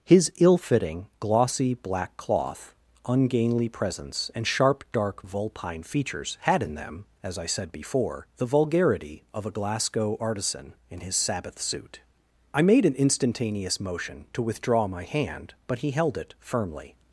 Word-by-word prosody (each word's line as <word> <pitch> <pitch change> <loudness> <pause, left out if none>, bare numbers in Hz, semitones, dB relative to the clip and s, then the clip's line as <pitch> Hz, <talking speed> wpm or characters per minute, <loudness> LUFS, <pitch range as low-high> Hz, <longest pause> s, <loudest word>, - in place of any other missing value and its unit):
His 170 -2 +8
ill 180 +1 +9
fitting, 100 - 0
glossy 125 +4 +2
black 95 -6 -5
cloth, - - -3 0.3
ungainly 120 -2 +2
presence, 85 - -4
and 115 -1 -4
sharp, 135 +4 +4
dark, 100 -1 -2
vulpine 100 -4 -7
features 140 - -4
had - - +3
in 75 - -7
them, 75 - -11 0.2
as - - -7
I - - -7
said - - -2
before, 75 -1 -3
the 125 - -2
vulgarity 150 - +2
of 110 -1 -7
a 110 - -5
Glasgow 110 +1 -1
artisan 110 -4 -3 0.2
in 90 - -13
his 95 +1 -1
Sabbath - - -1
suit. - - -4 0.5
I 140 - +3
made 215 - +7
an 145 - +4
instantaneous 120 -8 +1
motion 90 -3 -7
to - - -3
withdraw 115 -1 +1
my 90 -2 -8
hand, 145 - -4
but 125 -1 -3
he 145 +3 -2
held 155 +1 0
it - - -9
firmly. 90 - -5
115 Hz, 155 wpm, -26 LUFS, 95-135 Hz, 0.5 s, ill